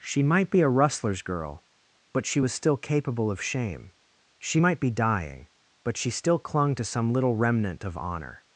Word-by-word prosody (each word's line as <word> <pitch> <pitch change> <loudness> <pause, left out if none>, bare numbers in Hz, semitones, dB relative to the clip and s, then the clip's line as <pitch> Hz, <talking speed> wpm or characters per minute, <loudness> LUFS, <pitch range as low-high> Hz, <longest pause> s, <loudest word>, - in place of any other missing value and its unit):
She 140 - 0
might 170 +6 +4
be 185 - +5
a 160 - +5
rustler's 125 -8 +2
girl, 80 -5 -7 0.5
but - - -1
she 145 - +1
was 130 -4 +1
still 150 -4 +1
capable 135 -7 -1
of 95 - -5
shame, 110 - -4 0.5
she 160 - +1
might 175 -3 +4
be 130 - 0
dying, 100 - -1 0.4
but 120 - -3
she 125 - -1
still 170 +8 +2
clung 145 -3 0
to 120 -2 -5
some 115 +2 -1
little 125 -1 +2
remnant 110 -6 0
of 95 -5 -8
honor. 85 -7 -8
120 Hz, 190 wpm, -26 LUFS, 100-140 Hz, 0.5 s, be